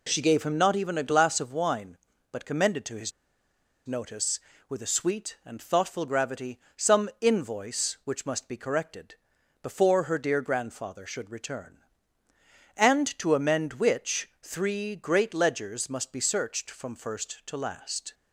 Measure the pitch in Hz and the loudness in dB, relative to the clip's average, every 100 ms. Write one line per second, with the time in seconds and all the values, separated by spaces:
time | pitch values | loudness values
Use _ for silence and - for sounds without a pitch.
0 | - - 156 156 151 151 190 202 185 170 | -2 0 4 4 2 4 4 4 -2 -4
1 | 135 151 160 - 127 139 170 120 95 87 | 4 6 6 2 -4 -2 0 -2 -6 -20
2 | _ _ _ 123 - 147 202 156 - 113 | _ _ _ -12 -4 0 2 0 -8 -10
3 | 110 _ _ _ _ _ _ _ - 123 | -10 _ _ _ _ _ _ _ -8 -6
4 | 107 107 - - _ _ _ 127 107 - | -6 -6 -4 -4 _ _ _ -8 -2 -2
5 | 175 214 - - - 117 - 175 185 - | 0 -4 -8 -16 -14 -14 0 2 2 -4
6 | 147 135 131 127 127 120 _ - - 208 | -2 0 0 -4 -8 -12 _ -2 4 6
7 | 208 - 226 214 117 107 101 - - - | 4 0 2 2 0 -6 -6 -4 -4 -4
8 | - 135 139 123 _ 120 135 147 160 92 | -6 -6 -4 -6 _ -10 -2 -2 -2 -14
9 | - - _ _ _ _ 127 - 190 185 | -18 -20 _ _ _ _ -12 4 6 6
10 | 151 160 139 143 139 127 117 - 104 95 | 2 -2 2 0 0 -2 -2 -10 -12 -12
11 | 95 - 101 113 - 127 87 _ _ _ | -12 -10 -10 -12 -8 -10 -10 _ _ _
12 | _ _ _ _ _ _ _ - 226 277 | _ _ _ _ _ _ _ 4 6 6
13 | 285 - 170 147 143 156 156 131 226 127 | 0 -2 2 4 4 2 0 0 2 2
14 | - - - _ - 160 202 202 208 196 | -2 -6 -8 _ -12 -4 -2 -2 -6 -8
15 | 143 180 220 165 170 127 104 120 - 131 | 2 2 2 2 2 2 -8 -8 -6 -6
16 | - 131 - 202 120 - - - 127 113 | -8 -4 -2 -2 -2 -6 -10 -12 -12 -8
17 | 117 107 - - - 139 127 85 - - | -8 -8 -10 -12 -10 -6 -6 -8 -8 -10
18 | - _ _ | -10 _ _